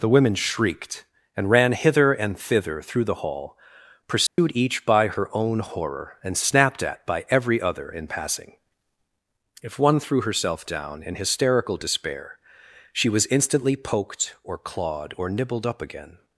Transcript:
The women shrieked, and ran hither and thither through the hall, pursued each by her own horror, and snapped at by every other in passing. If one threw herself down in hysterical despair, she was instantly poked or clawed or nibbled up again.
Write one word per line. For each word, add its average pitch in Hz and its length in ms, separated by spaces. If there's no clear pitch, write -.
The 110 80
women 127 240
shrieked, - 720
and 98 120
ran 123 240
hither 143 380
and 104 260
thither 85 440
through 120 240
the 101 160
hall, 71 340
pursued - 480
each 123 280
by 110 260
her 98 220
own 110 280
horror, 73 640
and 95 120
snapped - 460
at - 240
by 85 240
every 120 320
other 78 300
in 80 180
passing. - 480
If - 160
one 147 220
threw 139 220
herself 95 440
down 76 380
in 87 140
hysterical 117 580
despair, 76 640
she - 160
was 107 180
instantly 139 480
poked - 680
or 90 160
clawed 78 600
or 90 120
nibbled 120 380
up 117 140
again. 73 380